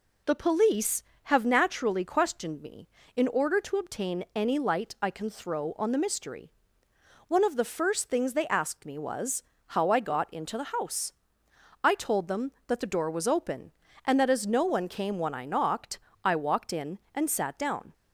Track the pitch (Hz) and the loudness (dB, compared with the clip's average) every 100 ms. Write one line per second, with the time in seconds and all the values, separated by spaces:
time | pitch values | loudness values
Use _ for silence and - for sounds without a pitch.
0 | _ _ - 294 339 330 440 208 214 - | _ _ -2 0 2 4 4 4 -2 -4
1 | _ _ - 277 233 247 359 - 226 190 | _ _ 2 2 4 4 4 0 -2 0
2 | 185 - 349 - 165 151 147 - - _ | 0 2 0 -2 -8 -8 -12 -16 -20 _
3 | - - 254 254 294 392 - 403 349 - | -8 0 2 2 2 2 0 -4 -4 -6
4 | 185 180 - 214 220 285 233 165 220 - | -2 -2 -4 -2 0 0 0 0 -2 -4
5 | 196 - 214 - 180 156 147 - 220 262 | -4 -4 -8 -8 -6 -4 -4 -4 -2 0
6 | 381 - - 71 - _ _ _ _ _ | 0 -4 -8 -12 -16 _ _ _ _ _
7 | _ - _ 349 403 254 226 - 349 427 | _ -20 _ 2 2 0 -4 0 0 0
8 | - 247 254 254 311 190 156 - 151 143 | 0 0 0 0 0 0 0 -8 -10 -8
9 | 143 131 240 - _ _ _ 180 165 233 | -6 -4 -4 -6 _ _ _ 2 4 2
10 | 202 151 - 165 160 226 285 466 - - | 2 -2 -2 -6 -8 -6 -4 -4 -4 -6
11 | - _ _ _ _ _ - _ 285 403 | -6 _ _ _ _ _ -20 _ 0 2
12 | - 208 175 196 262 _ - 240 208 180 | 0 0 0 -4 -4 _ -4 -4 0 0
13 | 160 165 180 247 - 131 - _ _ - | 0 -2 0 0 0 -8 -10 _ _ -6
14 | - 269 254 262 208 240 359 233 180 - | 2 4 4 2 2 2 2 0 -2 -4
15 | 196 196 160 131 131 220 190 165 - - | -4 -2 -4 -4 -4 0 0 0 -6 -16
16 | _ _ 190 165 147 185 - 165 143 190 | _ _ 0 0 2 0 0 -6 -6 -10
17 | _ 277 311 - 139 - 285 160 - _ | _ -4 -2 0 -2 -2 -4 -4 -8 _
18 | _ | _